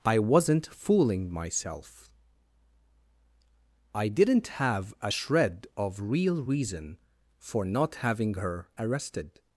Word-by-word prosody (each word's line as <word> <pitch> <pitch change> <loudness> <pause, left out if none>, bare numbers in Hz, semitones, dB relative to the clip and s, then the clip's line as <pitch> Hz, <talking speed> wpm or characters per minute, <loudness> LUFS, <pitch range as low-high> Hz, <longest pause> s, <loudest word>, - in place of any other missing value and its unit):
I 110 0 +4
wasn't 155 +8 +5
fooling 110 - +2
myself. 85 -6 -6 1.8
I 105 0 -1
didn't 220 - +4
have 110 -7 -2
a 100 - -3
shred 110 - +1
of 100 -1 -4
real 155 - 0
reason 115 - -4 0.4
for 110 - -4
not 135 +12 0
having 115 -3 -1
her 90 -2 -6
arrested. 130 +5 -5
110 Hz, 105 wpm, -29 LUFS, 95-145 Hz, 1.8 s, wasn't